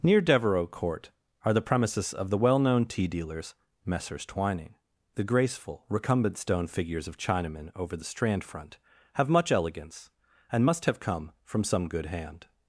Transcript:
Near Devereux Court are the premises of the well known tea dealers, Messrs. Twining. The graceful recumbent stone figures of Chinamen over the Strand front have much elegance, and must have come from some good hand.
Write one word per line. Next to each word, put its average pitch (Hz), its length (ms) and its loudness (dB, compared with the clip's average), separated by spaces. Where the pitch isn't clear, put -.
Near 196 160 6
Devereux 113 460 4
Court - 460 -6
are 110 80 4
the 107 80 4
premises 113 500 0
of 95 200 -4
the 104 60 2
well 123 200 4
known 127 300 4
tea 95 200 -2
dealers, 82 460 -6
Messrs. 85 400 -4
Twining. 95 480 -4
The 101 100 -2
graceful 123 640 -2
recumbent 110 480 0
stone 90 300 0
figures 82 380 -4
of 82 120 -12
Chinamen 85 580 -4
over 87 220 -6
the 82 80 -12
Strand 104 400 -2
front - 320 -14
have 139 120 2
much 170 240 2
elegance, 82 580 -2
and 120 160 4
must 170 180 2
have - 160 0
come 80 320 -4
from 107 180 -2
some 90 240 0
good 80 200 -4
hand. 80 400 -10